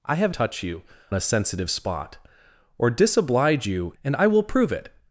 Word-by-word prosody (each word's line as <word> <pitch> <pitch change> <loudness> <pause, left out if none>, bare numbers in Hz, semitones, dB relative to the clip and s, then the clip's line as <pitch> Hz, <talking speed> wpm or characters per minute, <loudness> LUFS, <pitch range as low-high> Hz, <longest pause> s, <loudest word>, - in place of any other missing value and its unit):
I 145 - -1
have 195 0 0
touch 115 - -3
you 85 -2 -8 0.3
a 95 - -1
sensitive 95 -4 0
spot, - - -4 0.6
or 120 - +3
disoblige 150 - +3
you 90 -4 -4
and 140 +1 -2
I 200 - +4
will 215 0 +5
prove 240 +3 0
it. - - -7
130 Hz, 175 wpm, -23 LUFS, -, 0.6 s, will